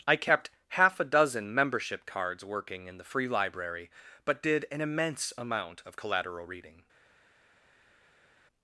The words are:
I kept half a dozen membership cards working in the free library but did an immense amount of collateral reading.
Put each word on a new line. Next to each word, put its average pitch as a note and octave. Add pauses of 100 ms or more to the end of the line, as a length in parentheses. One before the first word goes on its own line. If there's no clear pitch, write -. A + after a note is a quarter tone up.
I D3+
kept D#3 (200)
half F#3
a F3
dozen B2+
membership B2
cards F#2
working G2
in F#2
the F2+
free C3
library F2+ (320)
but -
did D3+
an D3
immense D3+
amount G#2+
of F2+
collateral F2
reading. E2 (1800)